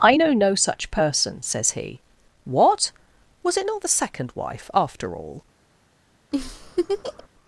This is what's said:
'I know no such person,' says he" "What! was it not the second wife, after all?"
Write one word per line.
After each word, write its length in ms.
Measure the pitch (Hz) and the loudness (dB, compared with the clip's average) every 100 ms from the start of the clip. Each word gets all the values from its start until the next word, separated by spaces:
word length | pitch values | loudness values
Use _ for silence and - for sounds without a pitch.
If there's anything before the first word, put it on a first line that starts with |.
'I 140 | 214 | 6
know 180 | 285 320 | 6 4
no 220 | 247 196 | 4 2
such 380 | 196 - - - | 2 -2 -2 -4
person,' 500 | - 151 135 - 98 | 0 0 0 -4 -4
says 300 | - 110 - | -6 -2 -2
he" 280 | - - 127 _ _ _ _ | -4 -10 -12 _ _ _ _
"What! 480 | - 131 277 415 - _ _ _ _ _ | -4 4 4 4 -4 _ _ _ _ _
was 140 | 349 381 | -2 -2
it 100 | 392 | -4
not 160 | 427 | -4
the 60 | 349 | -2
second 420 | - 294 - 123 - | -2 -2 -6 -10 -8
wife, 340 | - - - | -8 -10 -2
after 400 | 196 151 - 92 | 0 0 -4 -10
all?" 300 | 82 78 - _ _ _ _ _ _ _ _ _ 277 - - - - 339 403 - - - _ | -8 -12 -14 _ _ _ _ _ _ _ _ _ -6 -6 -16 -8 -4 -2 -4 -6 -16 -20 _